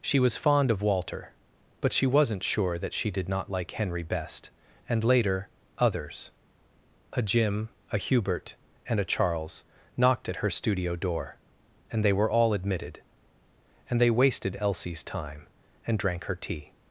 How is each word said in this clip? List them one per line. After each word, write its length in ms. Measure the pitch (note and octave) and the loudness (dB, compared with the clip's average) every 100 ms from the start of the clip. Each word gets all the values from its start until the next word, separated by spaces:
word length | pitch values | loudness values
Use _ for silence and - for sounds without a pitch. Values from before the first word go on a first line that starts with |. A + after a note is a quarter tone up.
She 180 | - C#3 | 2 2
was 180 | B2+ - | 4 2
fond 340 | D3 D3 C3 | 2 2 2
of 100 | G2 | 2
Walter, 520 | G#2 F#2+ - F2 - _ _ _ _ _ | 2 0 -2 -10 -12 _ _ _ _ _
but 140 | C3 | 0
she 140 | - C3+ | 2 2
wasn't 360 | C#3 B2+ G2 | 2 2 -2
sure 340 | - - F#2 F2 | -2 0 0 0
that 140 | F#2+ | -4
she 180 | - G#2+ | -4 -2
did 180 | F#2+ F2+ | -2 -2
not 200 | F#2+ - | -2 -2
like 200 | F#2+ F2+ | -4 -4
Henry 320 | - G2 F2 | -4 -2 -2
best, 480 | E2 F2 D#2 - - _ _ - - | -2 -4 -2 -6 -8 _ _ -20 -4
and 140 | A2+ | 0
later, 460 | A2+ B2+ G2+ F#2+ G2 _ _ - | 4 4 2 -2 -4 _ _ 0
others 540 | A#2+ F2+ D2+ - - _ _ _ _ _ _ _ _ | 0 2 -6 -8 -10 _ _ _ _ _ _ _ _
a 80 | - | -2
Jim, 480 | A2 A#2+ A2 G#2 A2 _ _ | 2 2 2 0 -4 _ _
a 60 | G2+ | -4
Hubert, 580 | - B2+ G2 F2 - - _ _ - | 2 2 2 -2 -6 -20 _ _ -4
and 120 | A2 | -2
a 60 | |
Charles 600 | F#2+ - F#2+ E2 D#2+ - - _ _ - | 0 0 0 0 -4 -8 -10 _ _ 2
knocked 320 | B2+ B2 - | 2 2 -4
at 80 | - | -2
her 120 | G#2 | -2
studio 460 | - A2+ F#2 F2 | 0 0 0 -2
door, 440 | F2 F#2 E2 C#2+ - _ _ _ _ _ | -2 -2 -2 -6 -12 _ _ _ _ _
and 140 | A2+ | 0
they 80 | G#2+ | 2
were 160 | G2 G#2+ | 4 2
all 240 | A#2 A#2 | 4 2
admitted, 480 | G2+ F#2 F2+ D2 - _ _ _ _ _ _ _ _ - | 2 0 -2 -4 -12 _ _ _ _ _ _ _ _ -4
and 100 | A#2+ | 2
they 100 | A#2+ | 4
wasted 460 | A2+ C3+ - G2+ - | 4 4 2 -2 -2
Elsie's 440 | G#2 F#2+ F2+ E2 | -2 -2 -4 -4
time 440 | - F2 D2 D2 - _ _ _ | -4 -6 -6 -10 -16 _ _ _
and 140 | - A2 | -4 0
drank 260 | F#2+ E2+ | 0 -2
her 100 | - | -6
tea. 380 | F#2 - D#2 - _ _ | -6 -4 -6 -8 _ _